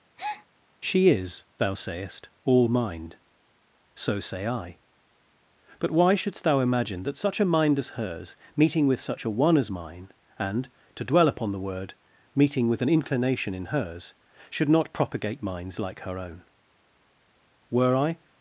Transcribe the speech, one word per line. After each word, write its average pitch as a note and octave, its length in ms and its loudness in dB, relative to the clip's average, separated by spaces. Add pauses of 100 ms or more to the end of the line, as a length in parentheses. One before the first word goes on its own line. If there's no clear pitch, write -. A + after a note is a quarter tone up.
(840)
She F#3+ 240 4
is, F#2 380 2 (140)
thou G2 160 0
sayest, F#2 520 -8 (160)
all B2+ 240 6
mind. F#2+ 480 -2 (800)
So G2+ 240 -2
say F#2+ 260 -6
I. G2 300 -6 (1040)
But - 120 -2
why F3 220 4
shouldst - 300 -4
thou C#3+ 160 2
imagine A#2+ 440 0
that C#3 120 -4
such G3 240 -2
a G3+ 60 4
mind D#3 340 2
as - 160 -8
hers, F#2 400 -6 (220)
meeting D3+ 280 4
with C3 140 2
such - 240 -6
a A#2 60 -2
one C#3+ 260 4
as G#2+ 160 2
mine, F2 400 -10 (300)
and, G#2+ 280 -2 (280)
to - 80 -8
dwell D#3 240 4
upon A2 240 -2
the G2 80 -6
word, F#2+ 340 -6 (400)
meeting C#3 340 2
with A#2 140 0
an B2+ 80 0
inclination C3 640 0
in F#2 120 -6
hers, F2+ 500 -6 (340)
should D3 180 -2
not D#3+ 240 2
propagate - 520 -4
minds F#2 340 -6
like F#2 220 -6
her F#2 180 -8
own? F2 240 -10 (1300)
Were B2+ 240 4
I D3+ 240 0 (240)